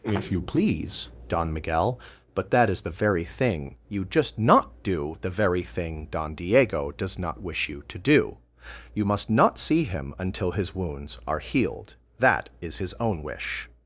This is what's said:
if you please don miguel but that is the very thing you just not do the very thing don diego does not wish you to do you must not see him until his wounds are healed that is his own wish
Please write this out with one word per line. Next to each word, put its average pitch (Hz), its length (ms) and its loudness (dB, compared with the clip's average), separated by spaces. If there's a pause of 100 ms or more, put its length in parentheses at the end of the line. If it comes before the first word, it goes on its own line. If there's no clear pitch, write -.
if 101 280 -2
you 90 100 2
please - 680 -2 (180)
don 82 260 0
miguel 82 460 0 (340)
but - 180 0
that 120 180 6
is 92 120 -2
the - 80 -6
very 92 360 2
thing 85 500 -2 (140)
you 101 160 -4
just 139 340 0
not 143 320 6 (120)
do 80 380 -2
the 92 80 -4
very 90 340 2
thing 80 480 -6
don 80 220 -4
diego 87 580 2
does - 280 -4
not 85 220 -4
wish 85 280 -4
you 73 180 -10
to - 120 -10
do 127 380 4 (560)
you 104 120 0
must 101 240 0
not 127 280 4
see 160 260 2
him 78 340 -4
until 92 340 -2
his 92 240 -2
wounds 76 420 -6 (100)
are 76 120 0
healed 78 560 -2 (240)
that 117 300 2 (120)
is 82 180 -6
his 92 220 -4
own 98 260 -2
wish - 460 -8 (180)